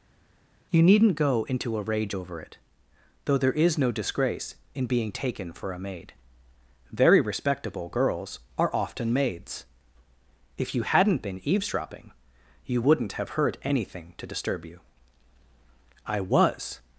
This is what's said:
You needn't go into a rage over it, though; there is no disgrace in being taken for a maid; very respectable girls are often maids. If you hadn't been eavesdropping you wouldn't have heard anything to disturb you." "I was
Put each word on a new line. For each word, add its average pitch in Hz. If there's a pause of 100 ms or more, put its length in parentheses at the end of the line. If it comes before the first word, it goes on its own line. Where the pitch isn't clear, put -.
(720)
You 165
needn't 196
go 131
into 123
a 107
rage 107
over 87
it, - (680)
though; 139
there 131
is 156
no 131
disgrace 110 (180)
in 131
being 113
taken 101
for 95
a 90
maid; 92 (800)
very 143
respectable 104
girls 101 (180)
are 165
often 113
maids. 113 (920)
If -
you 120
hadn't 175
been 95
eavesdropping 101 (540)
you 123
wouldn't 127
have -
heard 147
anything 98
to -
disturb 90
you." 85 (1300)
"I 107
was 120 (180)